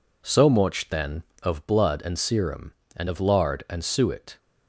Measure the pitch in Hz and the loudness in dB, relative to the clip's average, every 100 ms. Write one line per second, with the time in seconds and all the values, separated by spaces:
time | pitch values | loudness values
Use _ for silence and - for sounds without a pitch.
0 | _ _ - - 147 113 95 - - 80 | _ _ 0 4 6 6 2 -2 -6 -6
1 | 73 80 - _ 90 80 - 107 92 76 | -4 -8 -12 _ -4 -4 0 2 2 0
2 | 82 87 - 113 85 65 - _ _ - | -6 -6 -2 -2 -2 -6 -14 _ _ -8
3 | 87 87 98 101 78 69 - 87 - - | -8 -2 2 4 2 -4 -8 -8 -4 0
4 | 117 - - - _ _ | 0 -2 -14 -20 _ _